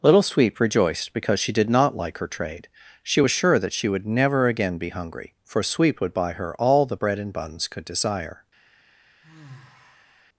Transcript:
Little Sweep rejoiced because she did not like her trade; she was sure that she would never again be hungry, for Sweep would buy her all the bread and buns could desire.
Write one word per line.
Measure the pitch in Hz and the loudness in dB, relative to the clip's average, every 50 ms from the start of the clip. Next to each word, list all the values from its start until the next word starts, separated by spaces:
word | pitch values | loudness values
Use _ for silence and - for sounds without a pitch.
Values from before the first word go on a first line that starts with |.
| - | 8
Little | 143 160 202 190 | 8 6 8 4
Sweep | - - 151 127 101 - - | 2 2 2 2 2 2 0
rejoiced | 117 107 - 120 95 82 80 - - - _ | 0 2 4 4 2 2 2 -2 -8 -8 _
because | 113 - - 104 95 | -4 -2 0 0 0
she | - - | -2 -2
did | 107 113 104 110 | 0 0 2 2
not | 120 127 139 147 - | 4 2 2 2 0
like | 104 87 82 - | -4 -6 -6 -6
her | - 90 | -8 -10
trade; | 82 - - 87 78 80 85 - _ _ - - - - _ _ | -10 -6 -8 -8 -8 -8 -12 -18 _ _ -20 -20 -20 -20 _ _
she | - - 165 | -2 2 2
was | 139 127 | 2 2
sure | - - - 180 160 110 | 2 2 2 2 2 2
that | 92 87 - | 0 -2 -4
she | - - 107 | -4 -2 -2
would | 98 95 98 | -2 -2 -4
never | 107 113 123 135 139 139 135 127 | -2 0 0 2 2 2 2 2
again | 120 117 117 104 92 87 | 0 2 0 -2 -2 -2
be | 82 87 85 | -4 -6 -8
hungry, | - 92 87 82 - - - - _ _ _ | -8 -8 -10 -10 -12 -14 -14 -14 _ _ _
for | _ - 110 | _ -2 -2
Sweep | 98 - - - 165 160 - - | 0 0 0 2 2 2 2 0
would | 98 90 - | -4 -2 -2
buy | 95 90 87 82 | -2 -2 -2 -4
her | 90 95 85 - | -6 -8 -8 -4
all | - 117 127 139 143 143 | 0 2 4 4 4 4
the | 127 104 | 0 -2
bread | 92 - 104 101 101 | -4 -2 -2 -2 -4
and | 104 101 90 | -6 -8 -8
buns | 82 80 80 80 85 - | -8 -8 -8 -8 -10 -10
could | - - - 87 | -10 -10 -12 -12
desire. | - 87 - - 107 101 95 82 78 80 - _ _ _ _ _ _ _ _ _ _ _ _ _ _ _ _ _ 160 160 160 151 139 135 123 107 - _ _ _ _ _ _ _ _ _ _ _ _ _ | -6 -4 -2 -2 -2 -4 -4 -8 -10 -12 -16 _ _ _ _ _ _ _ _ _ _ _ _ _ _ _ _ _ -20 -20 -20 -20 -20 -20 -20 -20 -20 _ _ _ _ _ _ _ _ _ _ _ _ _